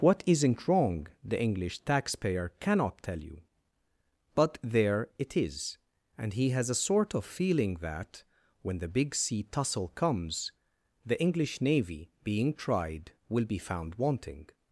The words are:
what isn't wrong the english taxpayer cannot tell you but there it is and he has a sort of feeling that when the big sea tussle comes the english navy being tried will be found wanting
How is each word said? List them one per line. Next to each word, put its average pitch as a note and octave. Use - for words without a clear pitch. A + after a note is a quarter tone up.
what F3+
isn't D3
wrong G#2+
the -
english F#2+
taxpayer F#2+
cannot F#3+
tell E2+
you D#2
but D#3
there A2
it -
is D#2
and G#2+
he B2+
has B2+
a B2
sort G#3
of G#2+
feeling D3+
that D#2+
when F#2
the E2+
big C3
sea G#2
tussle A#2
comes F#2
the A#2+
english E3
navy G2+
being A2+
tried E2
will A#2
be G#2+
found E2+
wanting A2+